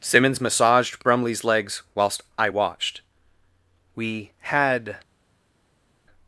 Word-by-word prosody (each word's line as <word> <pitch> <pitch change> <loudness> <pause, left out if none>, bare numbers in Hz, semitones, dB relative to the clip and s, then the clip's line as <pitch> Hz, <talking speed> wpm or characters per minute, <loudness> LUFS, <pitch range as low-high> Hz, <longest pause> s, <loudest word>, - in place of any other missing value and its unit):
Simmons 130 +1 +4
massaged 120 0 +3
Brumley's 120 -3 +1
legs 110 -2 -1
whilst 100 -1 -1
I - - +2
watched. - - -3 0.9
We 110 -2 -7
had 130 -7 0
115 Hz, 85 wpm, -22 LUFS, 110-125 Hz, 0.9 s, Simmons